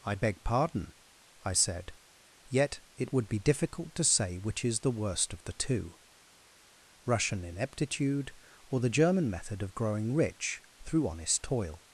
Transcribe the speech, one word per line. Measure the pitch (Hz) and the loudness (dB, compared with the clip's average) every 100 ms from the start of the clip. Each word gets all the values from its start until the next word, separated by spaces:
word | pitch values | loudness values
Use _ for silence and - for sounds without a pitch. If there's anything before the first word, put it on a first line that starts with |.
"I | - | -4
beg | 101 110 101 | 0 0 0
pardon," | - 120 165 104 - - - - - - | 0 2 2 -2 -8 -14 -20 -20 -20 -10
I | 98 | -2
said. | 92 - 85 - - - - - - - | 2 2 0 -10 -18 -20 -20 -20 -20 -2
"Yet | 127 143 - - - | 2 2 -2 -14 -6
it | 127 | 0
would | 131 110 | 0 0
be | 107 | 2
difficult | 147 143 160 - 160 - | 2 4 0 -4 -8 0
to | |
say | 156 - 95 90 | 2 4 2 -2
which | 107 - | -4 0
is | 123 110 | 0 0
the | 139 113 | 0 0
worst | 104 87 - | -2 -2 -2
of | 92 | -4
the | - | -10
two, | - - 120 85 - - - - - - - - - - - | -6 -2 -2 -2 -12 -20 -20 -20 -20 -20 -20 -20 -20 -20 -8
Russian | - 113 - 104 | 0 2 2 -2
ineptitude | 87 87 135 - 147 - 139 143 135 - - - - | -6 -6 -6 -2 -4 0 0 0 -4 -12 -20 -20 -4
or | 131 | 0
the | 123 | 2
German | 120 165 190 139 | 6 6 6 2
method | 87 - 101 | -2 -6 -6
of | 98 | -6
growing | - 110 104 110 | -2 -2 0 0
rich | 143 107 - - - - - | 2 2 0 -8 -8 -14 -16
through | - 160 120 | -2 0 0
honest | 80 80 - | -2 -2 -2
toil." | - 127 87 80 - | 0 -2 -2 -8 -16